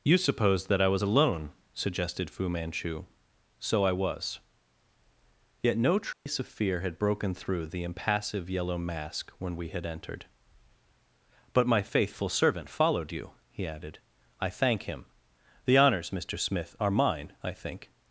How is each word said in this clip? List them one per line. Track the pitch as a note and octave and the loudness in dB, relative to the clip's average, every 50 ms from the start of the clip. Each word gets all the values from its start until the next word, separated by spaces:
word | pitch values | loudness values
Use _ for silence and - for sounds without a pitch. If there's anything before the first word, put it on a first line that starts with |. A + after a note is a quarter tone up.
| _ | _
"You | C#3 E3+ | 4 4
supposed | F3+ - - - - A2 G2 G2 F2+ - | 4 4 0 2 4 4 4 4 4 2
that | - G2+ F#2 | 0 2 4
I | F#2+ | 4
was | F#2+ G2 F#2+ | 4 4 2
alone?" | G2+ G2 G#2+ C3+ D#3 C3+ F2+ D#2+ D#2 D2+ - _ _ _ _ | 2 2 4 4 4 4 2 0 -4 -8 -10 _ _ _ _
suggested | - - G2+ F2 - F2 E2+ - - F#2 E2+ | -4 -4 -4 -2 -2 -4 -4 -2 -6 -6 -6
Fu | - - F#2+ F2+ | -4 -4 -2 0
Manchu. | F2 E2+ E2 E2 E2 - - E2 D#2+ D#2 F2+ _ _ _ _ _ _ _ _ _ _ _ | 0 -2 -2 -4 -6 -6 -4 -4 -6 -6 -8 _ _ _ _ _ _ _ _ _ _ _
"So | - - A2+ G#2 | -4 0 2 4
I | G2 F#2+ | 4 2
was." | F#2 F#2 F#2+ F2+ D2+ - - - - - _ _ _ _ _ _ _ _ _ _ _ _ _ _ _ _ _ _ _ _ _ _ _ _ | 2 2 0 -2 -2 -4 -8 -10 -10 -12 _ _ _ _ _ _ _ _ _ _ _ _ _ _ _ _ _ _ _ _ _ _ _ _
Yet | - A#2+ G2+ A2+ | 0 2 2 4
no | A#2 C#3+ F#3 | 4 4 4
trace | G#3 - - - _ _ - - - | 2 0 -4 -10 _ _ -8 -6 -6
of | - | -6
fear | - - - G#2+ F#2+ F2+ F2 | -8 -4 0 0 2 2 0
had | F#2 F#2 E2 - | -2 -2 -2 0
broken | G#2+ G#2 G#2 G2 - G2 | 2 0 2 2 0 -4
through | F#2 - - - F#2+ F2 E2 D#2+ | -2 -4 -2 -2 -2 -2 -2 -4
the | F#2 F2+ | -4 -4
impassive | E2+ E2+ F2+ - - - G#2 G#2 G2+ - - G2 F2 | -4 -4 -6 -4 -2 0 0 0 -2 -4 -6 -6 -4
yellow | F#2 F#2 F2+ F2+ F2+ F2 | -2 -2 -2 -2 -2 -2
mask | E2+ E2+ F2 E2+ D#2+ D2+ D2 - - - - - _ | -2 -2 -4 -4 -6 -8 -8 -8 -10 -12 -12 -10 _
when | F#2+ F2+ F2 | -6 -6 -4
we | E2 E2+ D#2+ | -4 -6 -6
had | - F2+ E2+ | -6 -6 -6
entered. | E2+ D#2+ D#2+ - - - - - _ _ _ _ _ _ - _ _ _ _ _ _ _ _ _ _ _ _ _ _ _ _ _ _ _ | -6 -8 -8 -8 -10 -12 -12 -14 _ _ _ _ _ _ -20 _ _ _ _ _ _ _ _ _ _ _ _ _ _ _ _ _ _ _
"But | B2+ B2 | 2 4
my | A#2+ A#2 G#2+ | 4 2 2
faithful | G2 - - C3+ G#2 F#2+ - - G2+ F#2 | 2 2 0 0 0 0 -2 -4 -4 -2
servant | - - D#3+ D#3 G2 F2 D2+ - | 0 2 2 2 2 0 -10 -10
followed | - - D#3 E3+ C#3+ F2+ D#2 - | 0 0 2 2 2 0 -4 -4
you," | F2 D2+ G#1 - - _ _ _ | -6 -8 -8 -10 -16 _ _ _
he | _ - F#2+ | _ -6 -6
added. | E2 D#2 D#2 D#2+ D#2 D2+ - _ _ _ _ _ _ _ _ | -6 -6 -8 -10 -14 -14 -16 _ _ _ _ _ _ _ _
"I | G2 F2+ | -6 -6
thank | - - C3+ B2+ A#2 G2 | -2 0 0 0 0 0
him. | - - D#2 C2 - _ _ _ _ _ _ _ _ _ _ - _ | -2 -8 -8 -8 -10 _ _ _ _ _ _ _ _ _ _ -4 _
The | - B2+ C3+ | 4 6 6
honors, | C#3 C#3 A2 F2+ E2+ - | 6 6 4 0 -2 -4
Mister | - F2+ - - - | -6 -6 -4 -6 -6
Smith, | F#2 - - G2+ F2+ E2 - - - | -6 -2 -2 -2 -2 -2 -6 -4 -2
are | G#2+ G2+ | 0 2
mine, | G2 A2+ C#3+ B2 E2 D2 D2+ - - _ | 4 4 2 2 0 -2 -6 -12 -14 _
I | - F#2 F2 | -6 -6 -6
think?" | - - D#2+ - - - _ _ _ _ _ | -6 -8 -8 -8 -8 -14 _ _ _ _ _